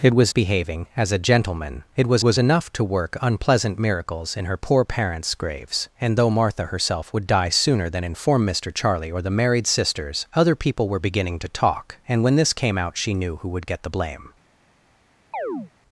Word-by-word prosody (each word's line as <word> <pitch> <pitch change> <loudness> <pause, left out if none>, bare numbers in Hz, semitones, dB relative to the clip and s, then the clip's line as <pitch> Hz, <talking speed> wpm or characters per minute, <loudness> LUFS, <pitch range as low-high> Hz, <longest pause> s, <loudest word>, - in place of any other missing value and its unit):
It 130 -2 +6
was 120 -8 +5
behaving 85 -3 0
as 110 -3 +1
a 90 -3 0
gentleman; 80 - +1
it 130 - +3
was 120 -2 +3
was 120 +2 +4
enough 155 +6 +3
to 115 - -1
work 95 -4 -3
unpleasant 115 -3 +2
miracles 85 -6 -3
in 95 -4 -6
her 95 0 -4
poor 130 - +3
parents' 90 -11 -3
graves; - - -4
and 115 -3 0
though 120 -1 +4
Martha 110 -1 +1
herself 80 +6 -2
would 105 -4 -3
die 90 -2 +3
sooner 100 - +3
than 90 +1 -5
inform 110 - +1
Mister 95 -4 -2
Charlie 80 +1 -1
or 90 +1 -4
the 95 - -4
married 120 +2 +2
sisters, 70 +1 0
other 165 -1 +4
people 125 -7 -1
were 100 -1 -2
beginning 95 -4 -2
to - - -9
talk, - - -1
and 120 -2 +1
when 130 +2 +5
this 155 0 +5
came 110 -8 -1
out 85 -1 -5
she 105 - -1
knew 90 -4 -4
who 90 - -10
would 90 0 -7
get - - -6
the - - -7
blame. - - -6
100 Hz, 195 wpm, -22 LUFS, 90-120 Hz, -, It